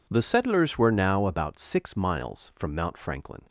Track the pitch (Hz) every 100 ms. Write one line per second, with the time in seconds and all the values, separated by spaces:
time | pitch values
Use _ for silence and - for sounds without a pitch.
0 | _ 110 - 240 254 190 160 - 117 107
1 | 95 98 101 82 78 - - 180 - -
2 | 92 80 62 50 - _ 78 76 85 -
3 | - 69 - - _